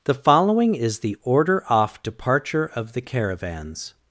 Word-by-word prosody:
The 140 - +2
following 195 - +4
is 115 - -3
the 110 -3 -5
order 155 +9 +2
off 110 0 +1
departure 145 +7 -2
of 115 -1 -7
the 125 - -5
caravans. 90 - -7
125 Hz, 145 wpm, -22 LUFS, 110-155 Hz, -, following